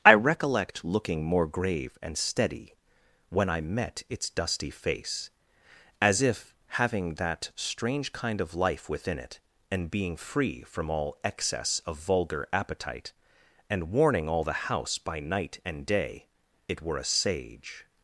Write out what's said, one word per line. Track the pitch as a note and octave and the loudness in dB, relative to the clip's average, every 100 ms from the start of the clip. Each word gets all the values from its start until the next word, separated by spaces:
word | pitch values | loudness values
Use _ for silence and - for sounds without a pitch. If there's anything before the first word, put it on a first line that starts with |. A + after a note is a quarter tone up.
I | - | 12
recollect | G#2+ B2 E3+ D3 A#2+ F#2 - | 10 8 2 2 2 0 -6
looking | E2+ G#2 - E2 | 0 0 0 -2
more | D#2 F2+ | 2 2
grave | D#2 E2 F#2 E2 B1+ - | 2 0 -2 -2 -4 -10
and | D#2+ D#2+ | -8 -4
steady | - - G#2 A2+ G#2+ _ _ _ _ _ _ | -4 0 -2 -2 -14 _ _ _ _ _ _
when | F2+ F#2+ | 0 2
I | E2 | 0
met | D#2 A2 F#2 - - | -2 -2 -4 -8 -12
its | A#2 - | -8 -4
dusty | - E2+ - C#2+ | -4 -2 -4 -6
face, | - - C#2+ - - - _ _ _ _ - - _ | -4 -4 -4 -6 -10 -10 _ _ _ _ -20 -20 _
as | G#2 - | 4 6
if, | C3 G#2+ - _ _ | 4 2 -8 _ _
having | - A#2+ G#2+ F2 | -2 0 0 -4
that | D#2 F2 D#2+ - | -2 -4 -4 -8
strange | - - - A2+ C#3+ C#3 | -8 -8 -4 -4 -4 -6
kind | - A#2+ G#2 | -6 -4 -2
of | E2+ | -4
life | E2+ F#2 D2 - | 2 0 0 -6
within | D2 - C#2+ | -4 -4 -6
it, | A#1+ - _ _ _ | -8 -18 _ _ _
and | F#2+ E2+ | -4 -2
being | G#2 F2+ D#2+ | -2 -2 -4
free | - C#3+ B2+ B1 | -4 0 0 -2
from | - - D#2+ | -8 -6 -2
all | D#2 D2 - | 0 -2 -2
excess | G2+ - - A#1 - - | -4 -2 -4 -2 -2 -2
of | - D2+ | -4 -6
vulgar | D#2+ F#2 E2+ D2 B1+ | 2 2 2 -4 -2
appetite, | F#2+ - D#2+ - B1 - _ _ _ _ _ _ | -2 -2 -8 -8 -10 -14 _ _ _ _ _ _
and | G2 E2 | -4 0
warning | A2+ D#3 G2+ D#2 | 4 4 4 0
all | E2 | 0
the | D2+ | 0
house | C#2+ - G#2+ B1 - | -4 -2 -4 -2 -6
by | - D#2+ | -6 -6
night | D2 G2+ D#2+ - F#2 | -2 -4 -4 -8 -10
and | D2+ C#2+ | -8 0
day, | G#2 C2+ G#1 _ _ _ _ - | 0 0 -8 _ _ _ _ -8
it | E2+ | -6
were | E2 C#2+ | -2 -4
a | |
sage. | B1+ - G#2 D#2+ A#1 A1 - - - _ | -2 0 0 -2 -6 -16 -16 -18 -20 _